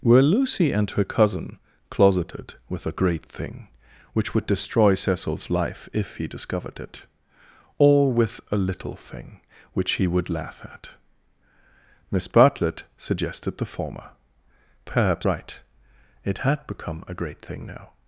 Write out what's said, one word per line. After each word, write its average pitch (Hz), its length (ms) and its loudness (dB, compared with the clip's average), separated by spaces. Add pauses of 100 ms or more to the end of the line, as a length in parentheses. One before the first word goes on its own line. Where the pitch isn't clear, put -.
Were 123 200 8
Lucy 180 480 2
and 104 200 0
her 104 120 0
cousin 107 560 0 (320)
closeted 95 640 2 (120)
with 87 200 -6
a 80 100 -4
great 87 260 0
thing - 440 -10 (460)
which - 200 -2
would 110 140 2
destroy 104 480 4
Cecil's 87 560 -2
life 87 420 -2
if - 240 -4
he 85 100 -4
discovered - 520 -8
it, - 260 -12 (720)
or 143 340 6
with 117 300 2 (100)
a 107 60 2
little 92 380 -2
thing - 460 -16 (320)
which - 200 0
he 95 140 2
would 87 200 2
laugh 80 400 -6
at? - 280 -18 (1120)
Miss 95 180 -2
Bartlett 117 540 4 (160)
suggested 87 600 -4
the 113 120 -6
former. 73 380 -8 (760)
Perhaps 101 420 0
right. 87 340 -4 (640)
It 98 160 -4
had 143 260 -2
become 80 440 -10
a 87 60 -8
great 78 260 -8
thing 85 260 -10
now. - 240 -14 (160)